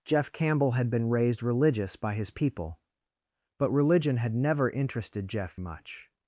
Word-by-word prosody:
Jeff 150 -2 +1
Campbell 155 -4 +1
had 125 0 0
been 115 -1 0
raised 120 -1 +1
religious 120 -5 +1
by 105 -1 -4
his 105 -1 -4
people 85 - -4 0.8
but - - +2
religion 145 0 +3
had 120 -1 -2
never 135 +1 +1
interested 115 -7 -4
Jeff 95 -3 -6
much. 85 -4 -12
120 Hz, 155 wpm, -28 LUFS, 105-140 Hz, 0.8 s, religion